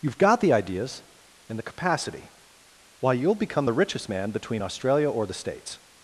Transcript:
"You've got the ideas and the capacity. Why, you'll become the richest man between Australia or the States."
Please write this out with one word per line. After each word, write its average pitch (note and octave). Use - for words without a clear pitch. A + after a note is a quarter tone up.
"You've D3
got A3
the E3+
ideas G2
and A2
the A2+
capacity. -
Why, C3
you'll C#3+
become F#3+
the A#2+
richest -
man G2
between G#2+
Australia C#3
or A2
the F#2
States." -